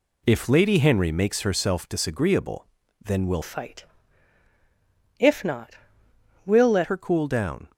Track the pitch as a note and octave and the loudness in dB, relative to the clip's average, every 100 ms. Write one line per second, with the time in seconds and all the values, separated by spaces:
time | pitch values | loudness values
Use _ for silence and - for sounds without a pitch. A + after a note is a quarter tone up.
0 | _ _ - D3 - C#3+ G#3 G3 D3+ A2 | _ _ 0 0 2 2 4 4 4 4
1 | E2+ D#2+ G2+ - G#2 F#2 G#2 F2 - G2+ | 2 0 -2 -2 -4 -2 -2 -4 -6 -6
2 | - D#2+ E3+ E3 - - _ _ _ _ | -6 -2 0 0 -4 -12 _ _ _ _
3 | - G2 F#2 F2 - - B2 - - _ | -4 -2 0 -4 -4 -10 -12 -18 -20 _
4 | _ _ _ _ _ _ _ _ _ _ | _ _ _ _ _ _ _ _ _ _
5 | _ _ C#4 - F3+ B2 A2+ - _ _ | _ _ 2 2 -6 -6 -12 -20 _ _
6 | _ _ _ _ - A3 B3 G3+ D#3+ F#3+ | _ _ _ _ 2 4 4 2 0 -4
7 | - E3 D3 B2+ F#2+ C2 E2+ | -2 -2 0 -2 -2 -6 -14